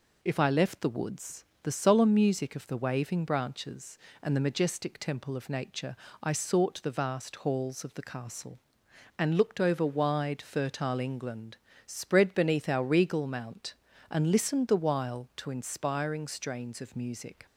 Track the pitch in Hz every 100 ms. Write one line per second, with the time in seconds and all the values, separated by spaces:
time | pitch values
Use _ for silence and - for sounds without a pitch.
0 | _ _ - 160 143 139 190 - 139 117
1 | 117 - - - _ _ - - 196 214
2 | 220 208 208 190 139 139 - 127 127 131
3 | 147 180 160 147 127 139 - 131 - -
4 | - - 160 139 139 - 175 - - -
5 | - 135 - 131 - 135 - - 131 127
6 | - - 156 151 - 185 185 - 147 127
7 | 135 131 - - 151 131 131 131 127 -
8 | - 131 120 - 123 123 _ _ _ -
9 | - - 160 165 226 - 180 165 156 143
10 | 147 147 143 143 - 151 135 - 135 127
11 | 127 131 123 113 110 104 _ - - -
12 | - 185 190 185 160 151 - 131 127 160
13 | 180 160 135 127 113 - - - _ -
14 | - 160 156 208 - 277 254 196 160 139
15 | 127 123 123 - 147 131 - - 143 139
16 | 151 156 151 - 143 123 123 117 127 123
17 | 123 117 123 - -